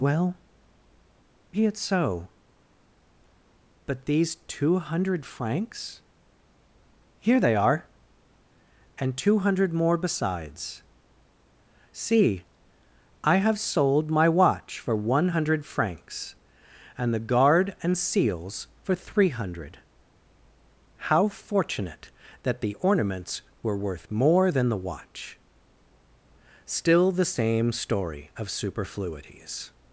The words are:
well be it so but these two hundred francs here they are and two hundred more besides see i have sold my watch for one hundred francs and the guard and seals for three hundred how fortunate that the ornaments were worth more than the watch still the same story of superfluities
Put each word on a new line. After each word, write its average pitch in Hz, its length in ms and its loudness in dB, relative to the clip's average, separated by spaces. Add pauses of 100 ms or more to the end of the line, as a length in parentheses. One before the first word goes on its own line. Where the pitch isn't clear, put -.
well 160 340 0 (1160)
be 220 140 2
it 208 120 0
so 104 520 0 (1600)
but 131 220 -6
these 160 300 0 (100)
two 170 320 0
hundred 170 480 -4
francs - 760 -6 (1200)
here 254 200 4
they 127 160 4
are 117 300 2 (1120)
and 131 180 -2
two 208 300 2
hundred 190 280 2
more 165 240 2
besides 90 840 -6 (1080)
see 135 500 2 (840)
i 160 140 4
have 202 220 0
sold 147 500 0
my 156 180 4
watch 160 520 2
for 117 160 -2
one 123 400 0
hundred 156 320 -2
francs - 680 -8 (600)
and 120 160 0
the 113 140 -4
guard 147 560 4
and 180 160 0
seals 98 680 -2 (120)
for 190 140 -2
three 190 360 2
hundred 90 480 -8 (1300)
how 175 160 4
fortunate - 840 -4 (320)
that 127 160 -2
the 104 140 -4
ornaments 104 680 -2 (220)
were 104 120 0
worth 98 360 -6
more 165 400 4
than 127 160 2
the 107 80 0
watch - 640 -10 (1200)
still 175 460 2
the 180 140 0
same 113 480 0
story 82 640 -4
of 104 120 -8
superfluities - 1200 -8 (200)